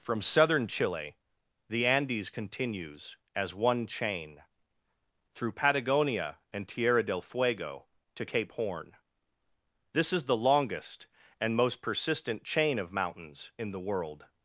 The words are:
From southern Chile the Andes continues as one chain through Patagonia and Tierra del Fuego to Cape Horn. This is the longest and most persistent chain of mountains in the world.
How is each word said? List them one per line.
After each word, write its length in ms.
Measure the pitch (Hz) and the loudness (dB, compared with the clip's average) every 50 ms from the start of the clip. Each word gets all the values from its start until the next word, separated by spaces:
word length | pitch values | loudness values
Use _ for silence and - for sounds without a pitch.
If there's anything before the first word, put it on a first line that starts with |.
From 220 | _ - 113 107 98 | _ -2 -4 -2 -2
southern 420 | - - 156 156 160 165 147 120 | 2 6 6 6 6 6 2 2
Chile 500 | 101 - - 120 98 87 80 76 73 - _ _ _ _ _ _ _ _ _ _ _ | -2 0 0 0 0 0 -4 -6 -8 -12 _ _ _ _ _ _ _ _ _ _ _
the 160 | 107 117 120 | -2 2 4
Andes 460 | 123 131 139 147 131 123 107 98 - | 4 4 4 2 0 -2 -4 -4 -4
continues 880 | - 120 104 98 - - 131 120 107 95 85 76 73 73 - - - _ _ _ _ | -6 -8 -8 -8 -6 -4 -4 -4 -4 -6 -8 -8 -12 -14 -16 -18 -18 _ _ _ _
as 180 | 101 98 87 | -4 -4 -4
one 320 | 87 98 110 123 123 120 113 | -2 2 2 2 2 2 -2
chain 540 | - - - 120 107 98 87 78 78 76 73 73 _ _ _ _ _ _ _ _ _ _ _ _ _ _ _ _ _ | -6 -6 -4 -4 -4 -4 -6 -8 -12 -16 -20 -20 _ _ _ _ _ _ _ _ _ _ _ _ _ _ _ _ _
through 180 | _ - 120 117 | _ -4 -4 -4
Patagonia 880 | 104 - - 143 143 139 120 127 135 147 151 143 120 95 82 73 71 _ _ _ | -2 2 2 4 4 4 2 2 2 4 4 2 0 -2 -4 -4 -8 _ _ _
and 160 | - 101 101 - | -8 -8 -8 -6
Tierra 340 | - 120 117 120 123 117 | -4 2 2 4 4 4
del 180 | 104 101 95 90 | 4 2 -2 -4
Fuego 680 | - - - 123 127 123 117 95 85 73 69 65 - _ _ _ _ _ _ | -4 -6 -2 0 2 2 2 -2 -6 -8 -8 -12 -16 _ _ _ _ _ _
to 100 | - | -10
Cape 300 | 117 - - 120 104 - | -8 -2 -2 -2 -2 -2
Horn. 400 | - - 113 101 87 80 - - - _ _ _ _ _ _ _ _ _ _ _ _ _ _ _ _ _ _ _ - | -4 -4 -4 -4 -4 -6 -10 -14 -20 _ _ _ _ _ _ _ _ _ _ _ _ _ _ _ _ _ _ _ 0
This 180 | 151 165 - | 0 2 2
is 120 | 185 175 139 | 0 -2 2
the 120 | 127 127 | 2 0
longest 720 | 110 113 131 139 147 143 107 90 78 - - - - - _ _ _ - - _ _ | 4 6 6 6 6 4 0 -4 -8 -8 -12 -16 -18 -20 _ _ _ -20 -20 _ _
and 160 | 113 113 113 | -2 0 4
most 240 | 117 123 123 113 - | 4 2 2 0 -4
persistent 640 | - 117 104 - - 165 156 - - 127 113 104 _ | -4 -4 -4 -2 -2 -2 -2 -2 -2 -6 -6 -6 _
chain 340 | - - 160 156 156 135 110 | -2 0 2 2 2 0 -2
of 140 | 92 85 | -4 -4
mountains 600 | 95 101 92 87 80 90 85 76 73 - - - _ - | -2 -2 -2 -2 -4 -10 -16 -16 -14 -16 -18 -16 _ -8
in 120 | 113 104 | -6 -6
the 100 | 95 92 | -6 -6
world. 460 | 90 101 101 92 85 78 76 73 - _ _ _ | -4 -2 -2 -2 -2 -4 -8 -14 -18 _ _ _